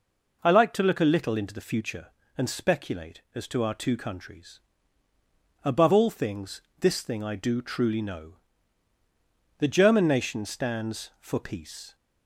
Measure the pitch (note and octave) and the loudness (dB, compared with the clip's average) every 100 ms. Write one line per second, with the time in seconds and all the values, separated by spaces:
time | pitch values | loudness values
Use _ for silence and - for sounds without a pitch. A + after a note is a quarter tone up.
0 | _ _ _ _ F3 G3 A#3 - F#3+ F3+ | _ _ _ _ 4 6 4 2 0 4
1 | D#3 E3 C3 A2 G2 G#2 - A2+ A2 E2+ | 4 2 0 -4 -4 -10 -4 -4 -4 -12
2 | - _ _ - B2 - - D#3 - G2 | -16 _ _ -6 -4 -2 0 -2 -4 -10
3 | D#2+ - _ B2 - B2+ A2 A2 - A#2 | -10 -18 _ -12 -4 -2 -2 -2 -2 -2
4 | A#2 F#2 - E2+ - - _ _ _ _ | -4 -10 -14 -20 -20 -20 _ _ _ _
5 | _ _ _ _ _ _ C#3+ B2+ D#3+ G3 | _ _ _ _ _ _ -2 4 6 6
6 | A3+ - A2+ G2+ G2 - _ _ F#3 - | 2 -2 -6 -4 -10 -14 _ _ 0 0
7 | - A2 G#2+ G#2 B2 A#2+ - - A#2 A2 | -6 -6 -4 -4 -2 -2 -4 0 0 0
8 | G#2 E2+ D#2+ E2+ _ _ _ _ _ _ | -4 -8 -14 -20 _ _ _ _ _ _
9 | _ _ _ _ _ _ C#3+ F3 G3+ A3+ | _ _ _ _ _ _ 0 6 6 6
10 | E3+ C3 - A2 G#2 - B2 A2+ A2 A2 | 4 2 0 -6 -8 -6 -4 -2 -4 -8
11 | - _ - B2 - F#2+ D#2 - - _ | -14 _ -6 -6 -6 -12 -12 -18 -18 _
12 | _ _ | _ _